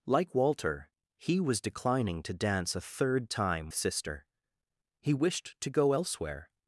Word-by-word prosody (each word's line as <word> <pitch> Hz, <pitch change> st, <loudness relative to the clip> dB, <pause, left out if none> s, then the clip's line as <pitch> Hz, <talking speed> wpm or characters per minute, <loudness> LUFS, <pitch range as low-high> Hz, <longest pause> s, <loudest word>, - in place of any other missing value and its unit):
Like 180 Hz, -4 st, +2 dB
Walter, 130 Hz, -, +1 dB, 0.3 s
he 175 Hz, +4 st, +1 dB
was 125 Hz, -, +2 dB
declining 115 Hz, -12 st, -1 dB
to -, -, -6 dB
dance 95 Hz, -2 st, 0 dB
a 90 Hz, -, -4 dB
third 130 Hz, +1 st, 0 dB
time 80 Hz, -6 st, -1 dB
sister; 75 Hz, -1 st, -2 dB, 0.7 s
he 145 Hz, -, +2 dB
wished 165 Hz, +5 st, 0 dB
to 140 Hz, -, -3 dB
go 140 Hz, 0 st, +5 dB
elsewhere. 80 Hz, -, -3 dB
110 Hz, 145 wpm, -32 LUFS, -, 0.7 s, go